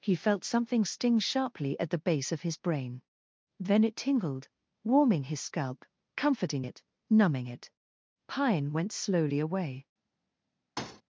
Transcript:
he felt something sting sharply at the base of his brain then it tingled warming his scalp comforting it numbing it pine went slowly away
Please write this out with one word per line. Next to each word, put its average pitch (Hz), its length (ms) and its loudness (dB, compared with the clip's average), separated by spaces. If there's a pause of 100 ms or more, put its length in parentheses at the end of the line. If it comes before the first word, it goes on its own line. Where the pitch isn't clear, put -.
he 190 140 2
felt 202 280 0
something 233 400 0
sting 233 360 2
sharply 180 600 -2
at 160 120 -2
the 165 100 -2
base 151 300 0
of 160 100 -4
his 170 160 -4
brain 127 460 -4 (560)
then 202 240 4
it 220 120 0
tingled 180 520 -2 (360)
warming 226 420 4
his 143 140 -6
scalp - 460 -6 (300)
comforting 170 500 0
it - 220 -12 (260)
numbing 156 380 4
it - 240 -14 (560)
pine 170 440 0
went 170 200 -2
slowly 151 480 0
away 156 480 -4 (1300)